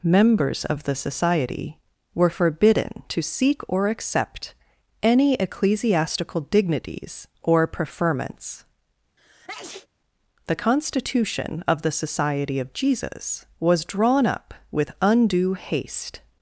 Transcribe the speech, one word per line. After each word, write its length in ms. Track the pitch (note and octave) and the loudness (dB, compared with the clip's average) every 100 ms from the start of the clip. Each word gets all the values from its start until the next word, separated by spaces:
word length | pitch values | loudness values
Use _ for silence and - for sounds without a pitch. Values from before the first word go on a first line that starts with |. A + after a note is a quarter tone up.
Members 600 | E3+ F#3 A3 A3 C#3 - | 4 6 6 4 0 -2
of 180 | - D#3 | -4 -4
the 120 | - | -2
society 800 | C#3 D3 - E3+ E3+ B2+ - C#3+ - _ _ _ | -4 -6 -2 0 0 -2 -6 -8 -12 _ _ _
were 160 | - F3 | 0 0
forbidden 760 | - E3+ D#3 G#3+ A3 - - - | 4 0 4 4 4 0 -10 -8
to 140 | - | -6
seek 400 | - - C4 C#4+ - | -6 0 0 0 -2
or 200 | F#3 G3+ | -2 0
accept 640 | A3 - D3 A2 - - _ _ _ _ _ | -2 -2 -2 -2 -8 -16 _ _ _ _ _
any 320 | A3 B3 C#4 | 4 4 4
ecclesiastical 1080 | C4 F#3 - G3 G#3+ A#3 E3+ D#3+ - F3 E3+ | 2 -2 0 0 2 2 2 0 -4 -4 -4
dignities 880 | C#3+ G3+ F#3+ D3 - - - - - _ | 2 2 2 -2 -4 -12 -12 -16 -20 _
or 240 | - E3 D#3+ | 2 2 2
preferments. 960 | - D#3 - E3+ C3+ - - - - _ _ _ _ _ _ _ _ - A4 - F#4+ _ _ _ _ _ _ - | -2 -8 0 0 0 -4 -10 -16 -18 _ _ _ _ _ _ _ _ -16 -14 -14 -16 _ _ _ _ _ _ -8
The 80 | D#3+ | -2
constitution 1080 | A3 C#4 - C4+ - B3 A3 - - D#3+ - | 0 0 0 -4 -2 -2 -2 -4 -6 -6 -2
of 160 | D#3+ | 0
the 80 | D#3 | -2
Society 680 | - D3+ - D3 C#3+ C#3 C3+ | -4 -6 -2 -2 -2 -2 -4
of 160 | C3 | -4
Jesus 720 | - C4+ B3+ - - - - - _ | -2 -2 0 -4 -10 -10 -10 -12 _
was 240 | E3 E3+ | 2 2
drawn 420 | - F#3+ A3+ C4+ A3+ | 0 0 2 4 2
up 280 | A2+ _ - _ | 0 _ -20 _
with 200 | D3+ D3 - | -2 -2 2
undue 520 | G3 A#3+ A3+ F3+ F#3 | 4 6 4 2 0
haste. 680 | F#3+ - C#3+ - - - - _ _ | -2 -4 -4 -4 -12 -12 -16 _ _